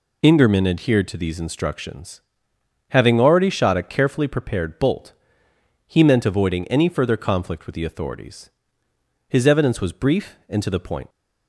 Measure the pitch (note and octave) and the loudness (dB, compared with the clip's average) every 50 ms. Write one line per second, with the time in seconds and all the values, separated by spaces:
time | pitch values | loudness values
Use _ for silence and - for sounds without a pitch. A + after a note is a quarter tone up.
0 | _ _ _ _ - D3+ E3 D#3 C3 A2 G2+ F#2+ F#2+ F#2 F2 E2+ - - A2+ G#2 | _ _ _ _ 4 4 6 6 6 6 4 2 2 0 -2 -2 -2 0 0 0
1 | F#2 - - E2+ F2 E2 D#2 E2+ E2 D#2+ - - - D#2 - - - - - C2+ | 0 -2 -6 -6 -6 -6 -6 -6 -8 -10 -8 -6 -6 -6 -6 -8 -14 -14 -14 -16
2 | F#2 - - _ _ _ _ _ _ _ _ _ _ _ _ _ _ _ - C3 | -18 -18 -20 _ _ _ _ _ _ _ _ _ _ _ _ _ _ _ 2 4
3 | A#2+ A#2+ A#2 A#2 A#2+ D3 E3 F3+ F#3 G3 - - B2+ G#2 F#2 F2+ F2 _ - - | 4 4 4 4 4 4 4 4 2 -2 -2 0 0 0 0 -2 -4 _ -2 -2
4 | C#3 C3+ - - D3 C3+ - B2+ - - - F#2 E2 D#2+ D#2+ _ C3+ B2+ E2+ - | -2 -2 0 -4 -6 -4 -4 -8 -8 -6 -6 -4 -4 -6 -4 _ -2 -2 -2 -4
5 | - - _ _ _ _ _ _ _ _ _ _ _ _ _ _ _ _ - E3 | -10 -20 _ _ _ _ _ _ _ _ _ _ _ _ _ _ _ _ 2 4
6 | D#3+ D3+ C3+ A#2+ - A2 F#2 G2+ G2 F#2 F2 F2+ F2+ - A#2+ C#3+ E3 F3 F3 - | 6 6 4 4 2 0 0 0 0 0 -2 -4 -4 -2 0 0 0 0 0 -2
7 | C3 A#2+ A2+ G2+ - - G2 F2+ F2+ - F2 - - - - E2 E2 D#2+ _ - | -2 -2 -2 -4 -2 -2 -2 -2 -4 -6 -10 -10 -10 -12 -8 -6 -6 -6 _ -8
8 | E2 C2+ A#1+ - - - - - - _ _ _ _ _ _ _ _ _ _ _ | -8 -8 -8 -12 -14 -18 -20 -20 -20 _ _ _ _ _ _ _ _ _ _ _
9 | _ _ _ _ _ _ - C3 A#2+ C#3+ D3 D3+ D3+ B2+ A#2 - G2+ F2 - _ | _ _ _ _ _ _ -2 2 2 4 2 4 2 0 -2 -2 -6 -8 -6 _
10 | - C3+ D#3+ G#3 - - - _ _ _ G2 G#2 - - F#2 E2+ - - D#2+ C#2 | -2 -2 -2 -2 -4 -10 -20 _ _ _ -6 -4 -4 -2 -6 -6 -6 -6 -10 -10
11 | B1+ - _ _ _ _ _ _ _ | -10 -14 _ _ _ _ _ _ _